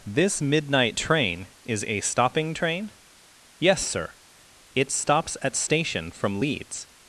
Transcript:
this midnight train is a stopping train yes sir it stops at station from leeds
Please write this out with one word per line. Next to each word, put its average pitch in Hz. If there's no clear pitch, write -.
this 147
midnight 139
train 95
is 107
a 104
stopping 156
train 175
yes 180
sir -
it 131
stops -
at 135
station 101
from 101
leeds -